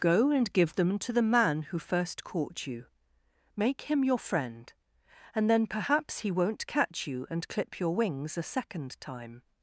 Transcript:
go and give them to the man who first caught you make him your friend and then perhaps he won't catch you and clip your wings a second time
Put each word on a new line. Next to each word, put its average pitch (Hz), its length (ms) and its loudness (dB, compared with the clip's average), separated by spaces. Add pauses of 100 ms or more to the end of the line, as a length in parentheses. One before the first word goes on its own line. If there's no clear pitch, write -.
go 196 300 6
and 262 200 2
give 175 260 2
them 185 200 2
to 220 160 -4
the 240 80 4
man 220 400 4
who 160 160 -6
first 175 460 -2
caught - 420 -6
you 120 200 -8 (680)
make 233 260 -2
him 285 220 0
your 262 140 2
friend 120 560 -4 (600)
and 214 120 2
then 226 200 4
perhaps 277 540 0
he 208 100 -2
won't 180 340 0
catch - 400 -2
you 127 240 -6
and 170 200 -4
clip - 320 -4
your 170 120 0
wings 156 440 -2
a 170 60 -4
second 156 580 -6
time 120 420 -12 (200)